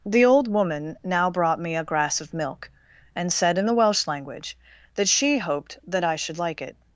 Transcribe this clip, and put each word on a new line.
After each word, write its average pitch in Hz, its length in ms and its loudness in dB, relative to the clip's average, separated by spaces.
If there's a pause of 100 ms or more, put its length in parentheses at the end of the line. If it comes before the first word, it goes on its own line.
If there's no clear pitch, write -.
The 233 200 6
old 262 220 6
woman 165 560 -2
now 180 260 2
brought 165 300 0
me 165 160 -4
a 160 80 -2
grass 151 380 -2
of 151 120 -14
milk, 151 380 -8 (440)
and 175 160 -4
said 175 260 2
in 196 100 0
the 233 60 0
Welsh 220 340 2
language 143 500 -10 (380)
that 202 120 0
she 285 300 2
hoped 160 400 -4 (100)
that 175 160 -2
I 165 120 0
should 156 240 -8
like 170 220 -4
it. - 140 -12 (200)